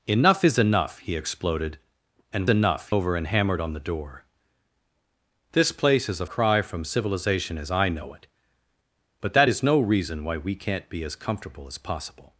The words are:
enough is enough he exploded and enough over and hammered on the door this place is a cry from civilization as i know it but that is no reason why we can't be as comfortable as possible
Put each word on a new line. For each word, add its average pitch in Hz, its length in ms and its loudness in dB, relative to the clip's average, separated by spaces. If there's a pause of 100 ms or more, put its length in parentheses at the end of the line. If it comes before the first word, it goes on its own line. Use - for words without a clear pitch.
enough 143 360 4
is 156 140 4
enough 104 420 2
he - 160 -6
exploded 78 640 -4 (560)
and 98 140 -2
enough 104 420 2
over 90 260 0
and 82 120 -4
hammered 98 340 0
on 80 120 -4
the 76 60 -8
door 76 460 -8 (1300)
this 160 200 2
place 139 380 2
is 85 100 -4
a 90 60 -2
cry 107 380 2
from 82 240 -6
civilization 98 720 -2
as 76 120 -8
i 92 200 2
know 69 240 -8
it - 120 -20 (920)
but 101 140 -4
that 139 160 6
is 113 160 0
no 147 160 4
reason 95 440 0
why 82 140 -4
we 90 180 -4
can't 95 340 -6
be 82 140 -6
as 76 120 -8
comfortable 78 500 -8
as 67 140 -14
possible 76 500 -10 (100)